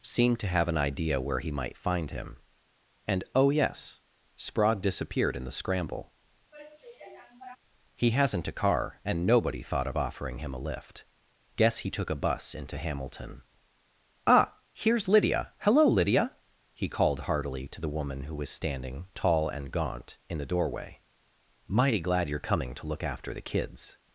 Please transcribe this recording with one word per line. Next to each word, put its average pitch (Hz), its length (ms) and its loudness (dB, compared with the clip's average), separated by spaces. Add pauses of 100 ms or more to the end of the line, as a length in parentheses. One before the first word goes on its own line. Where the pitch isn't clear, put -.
Seemed 120 360 2
to 104 80 -2
have 87 200 2
an 82 120 2
idea 71 420 0
where 65 180 -2
he 78 120 -4
might 69 260 -4
find 87 340 -2
him... 55 260 -8 (680)
And, 95 160 0 (120)
oh, 139 140 6
yes, - 520 -2 (340)
Sprague 107 460 2
disappeared 92 540 0
in 65 80 -4
the 64 80 -6
scramble. 90 640 -4 (1800)
He 120 160 0
hasn't 117 360 0
a 80 40 -4
car 67 520 0
and 87 220 0
nobody 82 360 2
thought 67 260 -2
of 69 100 -4
offering 65 440 -4
him 69 140 -6
a 64 60 -6
lift. - 460 -8 (500)
Guess 113 220 2
he 98 120 -4
took 95 200 -4
a 80 60 0
bus 71 380 -2
into 71 240 -6
Hamilton... 67 640 -6 (880)
Ah! - 260 6 (240)
Here's 226 300 2
Lydia! 151 520 4
Hello, 277 260 6
Lydia!" 117 500 4 (380)
he 90 160 -2
called 73 300 2
heartily 69 480 -2
to - 120 -10
the 82 80 -2
woman 71 360 -2
who 76 120 -6
was 73 140 -2
standing, 67 640 -4
tall 80 340 2
and 69 240 -6
gaunt, 64 460 -4 (100)
in 87 80 -4
the 71 160 -4
doorway. 65 480 -2 (680)
"Mighty 113 340 2
glad 90 280 2
you're 73 120 -4
coming 65 340 -2
to - 120 -10
look 76 160 -4
after 69 300 -6
the 52 80 -8
kids!" - 560 -4 (200)